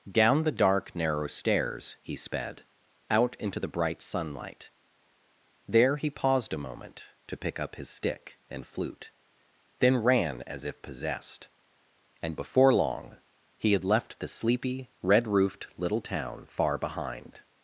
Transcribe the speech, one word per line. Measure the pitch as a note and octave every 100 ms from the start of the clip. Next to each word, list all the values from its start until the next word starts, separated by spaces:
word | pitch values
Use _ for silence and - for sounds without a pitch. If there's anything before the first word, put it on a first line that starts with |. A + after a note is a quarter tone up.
| -
Down | G2+ A2 C#3+
the | D#3+
dark | A2 G2 G2 -
narrow | E2+ E2 D2+ D2+
stairs | - - G2 B1 A1+ - -
he | -
sped, | D2 - C#2 A2+ - _ _ _ _ _
out | A2 A#2+ -
into | G#2 F#2
the | F2+
bright | E2+ E2 E2
sunlight; | - F#2+ D#2+ C2+ G1+ G1+ - _ _ _ _ _ _ _ _ _ -
there | A2+ B2+
he | C#3+ D3+
paused | - C3+ C3+ -
a | D2+
moment | C2+ A#1+ G1+ - - _ -
to | -
pick | E2 D2+
up | D2
his | - C#2+
stick | - F#2+ - - - _
and | -
flute, | - - D#2+ - - _ _ _ _ _ _ _
then | B2+ C3
ran | A2 B2+ D#2+ B1 -
as | C#2
if | D2 -
possessed; | D2+ C2 D2+ C#2 - - - _ _ _ _ _ _ _
and | E2+
before | D2 C#2+ C3 C3+
long | A2+ C#2+ A1+ - - _ _ _ _
he | A2
had | G2
left | F#2 A2 - -
the | F2
sleepy | - A2+ B2 C3 C3 B2 _
red | F#2 A#2+ A#2
roofed | G2+ G2 - - -
little | E2+ A2+
town | - F2+ B1+ A1+ -
far | - D#2 C#2+
behind... | D#2 - C#2 A#1+ - - _ _